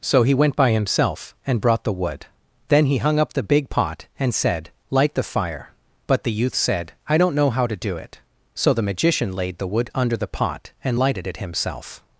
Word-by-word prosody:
So 130 -4 +4
he 135 +4 +4
went 145 +1 +3
by 135 -4 +5
himself 105 -3 0
and 125 -5 0
brought 115 0 +3
the 110 - -1
wood. 90 -2 -5 0.4
Then 150 +1 +6
he 140 0 +2
hung 150 +3 +2
up 155 - +1
the - - -1
big 145 -2 +2
pot - - -2
and 130 -4 0
said, 85 -5 0 0.2
"Light 140 +3 +3
the - - 0
fire;" 85 -9 -4 0.3
but - - +2
the 115 - 0
youth 120 +4 -1
said, 85 -4 0
"I 155 +1 +4
don't 180 -4 +3
know 145 -1 +4
how 125 0 0
to 110 - -4
do - - -4
it." - - -14 0.3
So - - +3
the 115 - -1
magician 100 - +1
laid 90 -1 -4
the 95 - -4
wood 115 +5 -1
under 120 -3 +1
the - - -4
pot - - -4
and 125 -2 0
lighted 135 -3 0
it 90 -4 -6
himself. 85 -4 -5
120 Hz, 220 wpm, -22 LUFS, 100-140 Hz, 0.4 s, Then